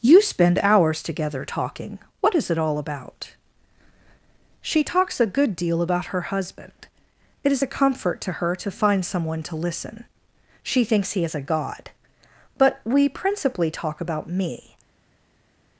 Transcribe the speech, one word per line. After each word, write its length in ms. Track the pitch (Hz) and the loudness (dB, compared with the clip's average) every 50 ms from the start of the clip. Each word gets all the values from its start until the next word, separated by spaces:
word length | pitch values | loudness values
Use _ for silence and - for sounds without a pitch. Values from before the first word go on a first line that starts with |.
| - | 8
"You 200 | 240 320 392 427 | 10 8 8 8
spend 340 | - - - 175 175 175 - - | 6 2 4 4 4 4 4 4
hours 400 | 202 214 208 165 156 156 - - | 4 6 6 4 4 0 -2 -6
together 420 | - 156 - 151 151 147 131 143 | -6 -4 -4 -4 -4 -4 -6 -8
talking. 540 | - - 156 131 131 - - 113 - - - - _ _ _ | -6 -4 -4 -4 -4 -4 -10 -10 -10 -10 -12 -16 _ _ _
What 120 | - 415 403 | 0 2 2
is 160 | 320 - - | 2 0 0
it 80 | 165 | 0
all 220 | 160 160 156 151 147 | 0 0 0 0 -2
about?" 540 | 147 156 147 139 143 - - _ - - - _ _ _ _ _ _ _ _ _ _ _ _ _ _ - - _ _ _ _ _ _ _ _ _ | -4 -6 -10 -10 -12 -16 -14 _ -16 -16 -16 _ _ _ _ _ _ _ _ _ _ _ _ _ _ -20 -20 _ _ _ _ _ _ _ _ _
"She 240 | - - - 311 294 | -10 -2 0 0 0
talks 360 | - - 359 370 381 - - | 2 2 0 0 0 2 0
a 80 | 233 | 0
good 280 | 196 175 269 285 247 180 | 2 4 2 2 2 0
deal 240 | - 180 165 170 165 | -2 -2 0 0 0
about 300 | 175 160 180 175 170 - | 0 0 0 -2 -2 -4
her 120 | - 180 - - 196 | -6 -6 -4 -2 -4
husband. 400 | 196 185 - - - - - _ _ - - _ _ _ _ _ _ _ _ _ _ _ | -4 -4 -6 -10 -16 -18 -18 _ _ -20 -20 _ _ _ _ _ _ _ _ _ _ _
It 80 | 277 | 0
is 120 | 277 247 | 0 0
a 60 | 269 | -2
comfort 540 | 254 - - 269 269 254 - - 185 165 - | -4 -2 0 0 0 0 0 -4 -4 -4 -4
to 180 | - 190 165 - | -6 -8 -6 -4
her 160 | 180 170 180 | -4 -4 -4
to 160 | - - 202 | -4 -6 -10
find 340 | - - 214 208 202 190 175 | -4 0 0 2 2 0 -2
someone 380 | - - 175 165 160 160 160 156 | -2 -4 -4 -2 -2 -4 -6 -6
to 140 | - 165 | -6 -6
listen. 480 | 156 165 175 160 - - - - - - _ _ _ _ _ _ _ _ _ _ _ _ | -4 -4 -4 -4 -6 -10 -12 -14 -14 -18 _ _ _ _ _ _ _ _ _ _ _ _
She 220 | - - 262 233 | -2 0 0 2
thinks 260 | - 226 208 190 - | 2 2 0 0 0
he 140 | - 196 170 | -2 -2 -2
is 100 | 156 - | -2 -2
a 60 | 147 | -6
god. 500 | 135 - 160 156 143 127 - - - - - _ _ _ _ _ _ _ _ _ _ _ _ | -2 0 -2 -2 0 -4 -8 -12 -14 -20 -20 _ _ _ _ _ _ _ _ _ _ _ _
But 220 | _ - - - - _ | _ 4 4 4 0 _
we 240 | 220 247 285 277 277 | 0 2 2 2 2
principally 640 | - - - 392 - - - 262 254 - 170 160 | 0 -2 -2 -2 -2 0 -2 -2 0 0 -2 -2
talk 280 | - - - 156 151 - | -2 -4 -6 -6 -4 -4
about 300 | 165 156 160 156 - - | -6 -4 -4 -4 -4 -4
me." 480 | 175 190 190 160 123 - - - _ _ _ _ _ _ _ _ _ _ _ _ _ _ _ _ _ _ _ _ _ | -4 -2 -2 -4 -6 -10 -14 -20 _ _ _ _ _ _ _ _ _ _ _ _ _ _ _ _ _ _ _ _ _